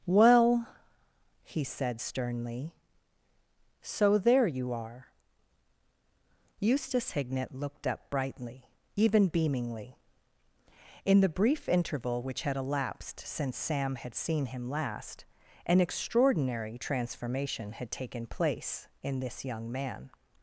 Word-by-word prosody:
"Well," 235 Hz, +4 st, +8 dB, 0.8 s
he 155 Hz, -, -4 dB
said 125 Hz, -3 st, -4 dB
sternly, 120 Hz, +4 st, -4 dB, 1.1 s
"so 205 Hz, 0 st, +4 dB
there 240 Hz, +4 st, +6 dB
you 130 Hz, -6 st, -3 dB
are!" 120 Hz, +2 st, -7 dB, 1.5 s
Eustace 250 Hz, +2 st, +1 dB
Hignett 130 Hz, -2 st, -3 dB
looked 145 Hz, +2 st, -7 dB
up 130 Hz, -3 st, -3 dB
brightly, 130 Hz, -2 st, -5 dB, 0.2 s
even 210 Hz, -2 st, +5 dB
beamingly. 125 Hz, -8 st, -2 dB, 1.1 s
In 195 Hz, 0 st, +7 dB
the 190 Hz, -1 st, +6 dB
brief 220 Hz, -, +1 dB
interval 130 Hz, -9 st, 0 dB
which 130 Hz, +2 st, -4 dB
had 140 Hz, -3 st, -1 dB
elapsed 135 Hz, 0 st, -3 dB
since 135 Hz, -4 st, -4 dB
Sam 135 Hz, -4 st, -1 dB
had 120 Hz, 0 st, -10 dB
seen 155 Hz, -5 st, -1 dB
him 125 Hz, 0 st, -7 dB
last, 140 Hz, -7 st, -5 dB, 0.4 s
an 180 Hz, +2 st, +6 dB
extraordinary 135 Hz, -, +1 dB
transformation 125 Hz, -3 st, -3 dB
had 120 Hz, -1 st, -9 dB
taken 120 Hz, -2 st, -6 dB
place -, -, -2 dB, 0.2 s
in 135 Hz, -1 st, -3 dB
this 130 Hz, -2 st, -6 dB
young 115 Hz, -3 st, -6 dB
man. 130 Hz, -, -6 dB
135 Hz, 110 wpm, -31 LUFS, 125-175 Hz, 1.5 s, Well